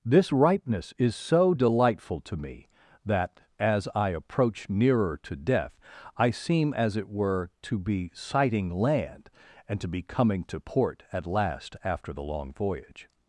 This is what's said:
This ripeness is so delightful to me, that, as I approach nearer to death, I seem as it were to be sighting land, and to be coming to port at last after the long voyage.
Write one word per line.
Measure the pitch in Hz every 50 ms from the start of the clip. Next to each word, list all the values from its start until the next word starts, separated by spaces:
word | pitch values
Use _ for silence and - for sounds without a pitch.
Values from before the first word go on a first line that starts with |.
| _
This | 117 131 180 185 -
ripeness | 147 131 139 165 190 196 _ 127 110 - - - -
is | - 127 120 -
so | - - - 165 165 185 185
delightful | 180 123 127 117 117 117 123 120 107 - - - 90 76
to | - - 104
me, | 78 71 67 64 60 - _ _ _ _ _ _ _ _
that, | 104 104 92 90 - _ - _ _ _ _
as | 107 110 107 104 95 - -
I | 107 104 98
approach | 87 80 - _ - - 127 117 104 - - -
nearer | 98 101 117 131 131 117 101 85 78 - -
to | - 85
death, | 71 71 104 127 101 69 65 _ _ _ - - - - - _
I | - 117 123
seem | 113 - - - 170 165 156 151 -
as | - 117 110 95
it | 110 98 -
were | 104 101 101 98 95 92 90 87 _ _ -
to | - 120
be | 101 87 107 104 92 90 87 _
sighting | - - - - 139 139 127 113 104 95 87
land, | 87 90 110 135 156 127 82 - - - _ - _ - - - - - _
and | - - 95
to | -
be | 87 82 92
coming | - - - - 123 110 101 92 87
to | - -
port | - _ - - 139 120 82 67 - - _
at | - 92 80
last | 85 90 104 104 90 69 - - - - -
after | - 95 87 82 - -
the | 85 73
long | 71 73 73 76 69 67
voyage. | 69 - 104 101 90 65 64 - - - - _ _ _ _